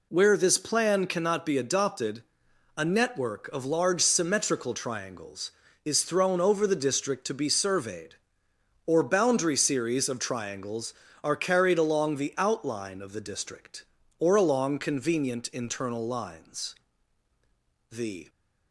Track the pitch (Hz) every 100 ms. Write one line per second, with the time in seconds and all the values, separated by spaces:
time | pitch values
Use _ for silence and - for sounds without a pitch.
0 | _ 165 202 190 180 - - 226 220 202
1 | 180 175 165 165 160 135 120 185 202 196
2 | 110 110 _ _ _ _ _ - 160 202
3 | 247 220 120 104 - 147 131 160 180 180
4 | - - 170 208 - 160 127 110 127 110
5 | 95 87 - 78 - _ _ _ 151 143
6 | - 170 190 180 185 202 208 185 135 123
7 | - 131 - 135 147 - 202 190 113 87
8 | 80 - _ _ _ _ _ _ - 160
9 | 131 190 240 233 165 135 - 135 117 127
10 | 131 127 - 123 104 98 101 113 113 -
11 | - - 147 143 - 180 185 170 156 151
12 | 151 143 143 - 196 226 139 107 98 95
13 | 98 107 104 95 - - - - - _
14 | _ _ 165 208 170 135 135 143 - 143
15 | 127 165 131 120 - 127 117 - 131 117
16 | 113 123 98 80 - - - - _ _
17 | _ _ _ _ _ _ _ _ _ 113
18 | 113 90 73 _ _ _ _